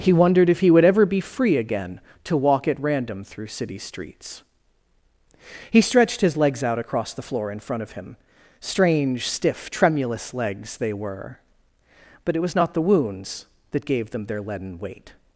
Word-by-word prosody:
He 185 Hz, -, +4 dB
wondered 175 Hz, +1 st, +6 dB
if 175 Hz, 0 st, +2 dB
he 185 Hz, -2 st, +7 dB
would 165 Hz, 0 st, +8 dB
ever 200 Hz, +4 st, +7 dB
be 195 Hz, 0 st, -1 dB
free 245 Hz, +3 st, 0 dB
again 100 Hz, -5 st, -5 dB, 0.2 s
to 170 Hz, -, -2 dB
walk 140 Hz, -1 st, +2 dB
at 145 Hz, -3 st, -1 dB
random 125 Hz, -9 st, -3 dB
through 110 Hz, +1 st, -13 dB
city 110 Hz, -, -9 dB
streets. -, -, -13 dB, 1.3 s
He 230 Hz, -, +7 dB
stretched 240 Hz, +1 st, +4 dB
his 180 Hz, -6 st, +2 dB
legs 145 Hz, -3 st, +1 dB
out 115 Hz, -1 st, -1 dB
across 115 Hz, -, -4 dB
the -, -, -11 dB
floor 105 Hz, -1 st, -6 dB
in 105 Hz, -, -9 dB
front 115 Hz, +1 st, -7 dB
of 105 Hz, -, -12 dB
him; -, -, -14 dB, 0.4 s
strange, 145 Hz, -, +1 dB
stiff, -, -, -3 dB
tremulous 135 Hz, -9 st, 0 dB
legs 110 Hz, -3 st, -6 dB
they 110 Hz, -, -4 dB
were, 100 Hz, -1 st, -10 dB, 0.9 s
but 170 Hz, -1 st, -1 dB
it 165 Hz, -, -2 dB
was 180 Hz, -, -3 dB
not 170 Hz, -2 st, +1 dB
the 165 Hz, +1 st, -1 dB
wounds 100 Hz, -, -1 dB, 0.2 s
that 145 Hz, 0 st, -4 dB
gave 120 Hz, -6 st, -2 dB
them 110 Hz, -5 st, -8 dB
their 105 Hz, -1 st, -6 dB
leaden 95 Hz, -3 st, -10 dB
weight. -, -, -13 dB
140 Hz, 180 wpm, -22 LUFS, 105-175 Hz, 1.3 s, would